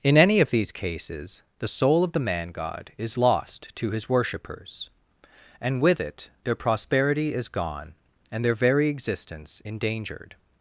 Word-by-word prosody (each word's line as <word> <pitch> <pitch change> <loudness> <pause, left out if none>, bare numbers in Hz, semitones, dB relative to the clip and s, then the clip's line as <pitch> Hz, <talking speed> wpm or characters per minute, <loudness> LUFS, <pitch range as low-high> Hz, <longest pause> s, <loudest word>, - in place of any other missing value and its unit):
In 140 +1 +6
any 195 +7 +8
of - - +5
these 110 -5 0
cases 85 -5 -3 0.2
the - - -4
soul 155 +6 +5
of 175 -2 -2
the - - +1
man 85 -9 -3
god 85 - -9
is 115 +2 -3
lost 125 0 +1
to 115 -3 -4
his 110 +2 -2
worshippers, 125 -1 -3 0.7
and 125 +1 -2
with 175 +2 +5
it 75 - -8
their 120 - -1
prosperity 135 +7 +1
is 125 -2 -2
gone 75 -2 -7 0.4
and 110 +2 -4
their 120 -1 +3
very 135 +6 +3
existence 80 - -2
endangered. 110 0 -6
120 Hz, 160 wpm, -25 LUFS, 105-140 Hz, 0.7 s, any